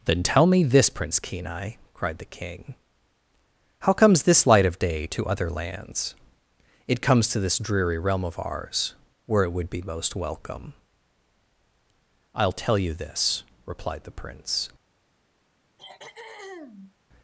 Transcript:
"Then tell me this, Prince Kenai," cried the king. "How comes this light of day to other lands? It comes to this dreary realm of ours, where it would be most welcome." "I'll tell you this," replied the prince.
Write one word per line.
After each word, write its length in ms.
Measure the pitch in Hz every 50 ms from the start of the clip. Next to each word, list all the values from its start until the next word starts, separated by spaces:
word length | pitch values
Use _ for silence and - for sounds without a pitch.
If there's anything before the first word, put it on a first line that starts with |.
| _
"Then 180 | - 87 87 90
tell 240 | - - 135 156
me 160 | 185 185 185 175
this, 260 | 127 120 139 123 -
Prince 300 | - - 82 78 - -
Kenai," 540 | - - 98 87 87 85 85 87 98 104 113 - - _ _
cried 240 | - - 85 80
the 80 | - -
king. 480 | _ - - - 87 85 - - - 127 _ _ _ _ _ _ _ _ _ _ _ _ _ _ _ _ _ _ _ _ _
"How 120 | - 190 190
comes 300 | - 220 214 190 147 -
this 240 | 175 170 - -
light 180 | 131 113 104 95
of 140 | 90 85 _
day 260 | - 87 80 78 78
to 200 | - - - -
other 220 | 87 101 - 90 82
lands? 680 | 82 82 85 87 90 95 82 82 - - - - - _ - _ _ _ _ _ _ _ _ _ _ _ _
It 140 | - 123 117
comes 260 | - - 131 120 110 -
to 100 | - 110
this 200 | 95 90 - -
dreary 400 | 110 - 101 95 92 87 85 82
realm 260 | 85 98 98 92 92
of 140 | 85 - -
ours, 560 | - 85 78 - - - - - - - - _ _ _ _ _ _
where 160 | - 110 104 92
it 80 | 87
would 180 | 87 90 85 -
be 140 | - 90 90
most 320 | 92 80 82 - - -
welcome." 580 | 101 85 76 78 - - - - - - - - _ _ _ _ _ _ _ _ _ _ _ _ _ _ _ _ _ _ _ _ _ _ _ _ _ _ _ _ _ _ _ _
"I'll 180 | 117 107 95
tell 280 | - - - - 113 101
you 160 | 95 85 80
this," 480 | 82 - - - - - - - - - _ _ _ _
replied 360 | - 90 - - - 78 76 -
the 80 | -
prince. 580 | - - - - - - - - - - - - _ _ _ _ _ _ _ _ _ _ _ _ _ _ _ _ _ _ _ _ _ _ - - - _ - 453 _ 453 466 440 - 415 403 392 381 339 302 247 214 196 196 190 _ _ _ _ - _